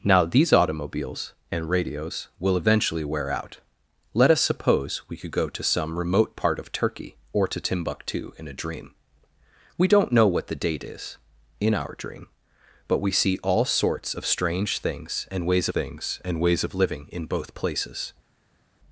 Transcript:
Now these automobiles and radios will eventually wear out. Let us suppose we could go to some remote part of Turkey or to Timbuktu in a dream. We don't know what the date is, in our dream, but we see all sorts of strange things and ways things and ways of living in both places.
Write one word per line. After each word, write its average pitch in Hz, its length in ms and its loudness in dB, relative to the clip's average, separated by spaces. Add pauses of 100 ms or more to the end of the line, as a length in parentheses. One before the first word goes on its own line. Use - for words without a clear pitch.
Now 92 220 6
these 143 260 4
automobiles 76 800 0 (180)
and 80 180 -4
radios 78 600 -2 (100)
will 92 180 2
eventually 87 460 2
wear 71 260 -2
out. - 300 -6 (560)
Let 127 160 6
us 156 100 4
suppose - 680 0
we - 100 -8
could 85 140 -10
go 82 180 0
to - 140 -8
some 80 360 0
remote 92 360 2
part 82 220 2
of 82 140 -10
Turkey - 460 -4 (160)
or 98 140 2
to 90 140 -6
Timbuktu - 760 -4
in 80 100 -10
a 71 60 -10
dream. - 380 -8 (840)
We 180 100 4
don't 202 240 4
know 117 140 6
what 87 220 2
the 82 80 -2
date 80 280 -2
is, - 340 -12 (420)
in 110 160 2
our - 240 -4
dream, - 280 -10 (600)
but 87 120 2
we 95 120 0
see 95 320 2
all 95 200 2
sorts - 520 0
of - 120 -8
strange 90 540 0
things 76 540 -6
and 87 140 -2
ways 90 220 2
things - 560 -4
and 85 140 -2
ways 87 240 4
of 82 120 -6
living 82 340 0
in 85 160 -6
both 80 300 -6
places. - 580 -6 (800)